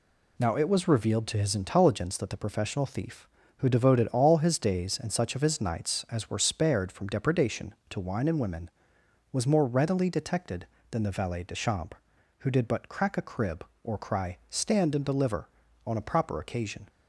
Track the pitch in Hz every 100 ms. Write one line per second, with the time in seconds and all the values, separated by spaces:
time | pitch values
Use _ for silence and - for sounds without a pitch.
0 | _ _ _ _ 120 113 156 196 180 135
1 | 110 110 113 107 101 107 95 175 175 117
2 | 90 - 98 - 104 - 104 - 139 -
3 | 95 - - _ _ _ 135 123 131 123
4 | 110 123 147 165 170 160 110 90 92 -
5 | 110 - 117 127 151 151 98 82 - -
6 | - 113 - 104 - - 160 117 92 -
7 | 95 104 - 170 120 - - - _ 107
8 | 90 101 147 160 107 85 87 _ _ _
9 | _ _ _ 135 123 156 135 127 156 185
10 | 185 160 151 180 - 90 - _ _ 113
11 | 104 95 92 87 90 - - 98 80 -
12 | _ _ _ _ 139 127 120 113 - -
13 | 196 - - - 101 85 - _ - 104
14 | - 101 90 90 _ - - 214 165 143
15 | 143 139 135 95 - _ _ _ - 110
16 | - 165 - 78 - 120 107 - 107 _